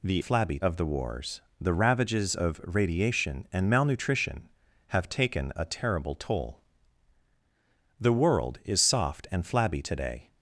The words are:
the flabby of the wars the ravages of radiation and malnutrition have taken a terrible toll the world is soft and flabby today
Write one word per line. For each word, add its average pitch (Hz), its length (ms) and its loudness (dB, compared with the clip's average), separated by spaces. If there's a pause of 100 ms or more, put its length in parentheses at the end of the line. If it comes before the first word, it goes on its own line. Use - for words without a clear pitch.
the 92 200 0
flabby 107 360 0
of 85 200 0
the 87 80 0
wars 64 560 -4 (200)
the 90 120 2
ravages 110 600 2
of 85 280 0
radiation 87 880 0
and 95 160 2
malnutrition 131 800 0 (380)
have 92 220 -2
taken 80 480 -2
a 82 80 -2
terrible 78 500 -4
toll - 460 -6 (1400)
the 117 140 6
world 113 520 2
is 98 160 2
soft 87 500 0
and 90 140 0
flabby 104 360 2
today 65 480 -6 (120)